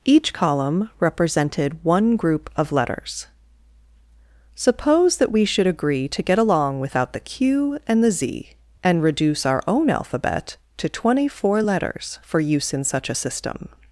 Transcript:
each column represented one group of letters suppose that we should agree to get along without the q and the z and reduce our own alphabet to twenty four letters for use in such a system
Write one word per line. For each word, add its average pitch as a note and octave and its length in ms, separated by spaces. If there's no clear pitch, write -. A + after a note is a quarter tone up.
each D4+ 300
column D3+ 560
represented D#3+ 840
one G3+ 320
group D#3+ 400
of D3+ 160
letters - 560
suppose D#4+ 640
that - 140
we G#3+ 140
should G3 220
agree D3 400
to - 160
get F#3 160
along D3+ 400
without C3 340
the - 60
q C#4 640
and A3+ 180
the A#3 80
z - 380
and E3+ 200
reduce D3+ 420
our C3 220
own C4+ 240
alphabet - 680
to D#3+ 120
twenty C4+ 380
four G#3 340
letters - 640
for - 180
use D3+ 320
in C#3 140
such - 240
a B2 60
system - 560